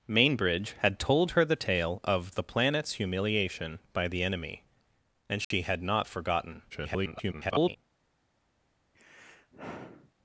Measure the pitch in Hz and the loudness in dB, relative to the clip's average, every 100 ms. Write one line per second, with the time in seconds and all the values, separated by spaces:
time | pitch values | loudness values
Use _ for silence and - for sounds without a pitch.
0 | - 110 135 127 95 87 107 - 104 98 | 4 6 6 6 2 2 -2 0 0 2
1 | - 143 180 - 156 156 - 90 85 87 | 2 4 4 2 2 0 2 2 2 -2
2 | - 95 90 - - 117 131 151 147 - | 0 0 0 -6 -2 0 2 0 -4 -4
3 | 98 92 104 107 95 - 82 80 _ 92 | -2 0 0 0 0 -4 -8 -10 _ -2
4 | 87 90 90 92 78 - _ _ _ _ | 0 0 0 -2 -6 -12 _ _ _ _
5 | _ _ _ 104 - 98 87 90 90 107 | _ _ _ -4 0 -2 0 -2 0 0
6 | - 92 80 85 - 80 - - 73 95 | 0 -4 0 0 -2 -14 -14 -10 -4 -2
7 | 95 - 98 78 98 139 175 - _ _ | -4 -4 -6 -4 -2 0 0 -2 _ _
8 | _ _ _ _ _ _ _ _ _ _ | _ _ _ _ _ _ _ _ _ _
9 | - - - - _ - - - - - | -20 -20 -20 -20 _ -16 -14 -14 -16 -20
10 | - _ | -20 _